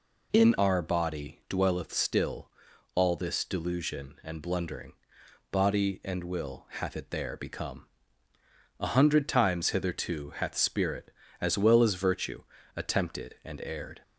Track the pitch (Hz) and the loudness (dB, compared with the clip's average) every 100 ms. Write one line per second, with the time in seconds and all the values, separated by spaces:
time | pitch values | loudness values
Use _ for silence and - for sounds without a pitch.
0 | _ _ _ 220 226 - 98 92 80 85 | _ _ _ 6 6 6 4 2 2 0
1 | 82 76 71 - _ 92 95 90 82 - | 0 -2 -8 -12 _ 2 4 2 -2 -4
2 | - 107 80 65 - _ - _ _ - | 0 2 0 -4 -12 _ -20 _ _ 0
3 | 92 87 87 - - 90 85 87 85 73 | 2 0 -2 -4 -4 -2 -2 -2 -4 -8
4 | 69 - 80 80 85 90 85 65 69 _ | -10 -12 -10 -8 -2 -2 -2 -8 -12 _
5 | _ - - _ _ 95 98 101 101 98 | _ -20 -20 _ _ 2 2 2 0 -2
6 | - 90 87 90 71 67 _ - 87 78 | -6 -6 -4 -4 -4 -8 _ -8 -6 -6
7 | 71 80 65 - 71 - 76 64 - _ | -8 -6 -6 -8 -10 -8 -8 -8 -18 _
8 | _ _ _ _ _ _ _ _ 95 123 | _ _ _ _ _ _ _ _ 0 4
9 | 147 151 143 131 101 87 - 98 92 - | 6 4 2 2 2 2 0 0 -2 -4
10 | - 80 71 - 85 - - - 87 69 | -6 -6 -6 -6 -6 -2 -2 0 -2 -2
11 | - _ - - 87 101 107 117 117 90 | -12 _ -20 -6 -2 2 6 6 4 2
12 | 95 92 - 57 _ - - - - 104 | 0 0 -4 -10 _ -20 -14 -10 -2 -2
13 | 87 - 64 - 76 76 - 78 69 - | -2 -6 -12 -12 -12 -10 -8 -8 -10 -14
14 | _ | _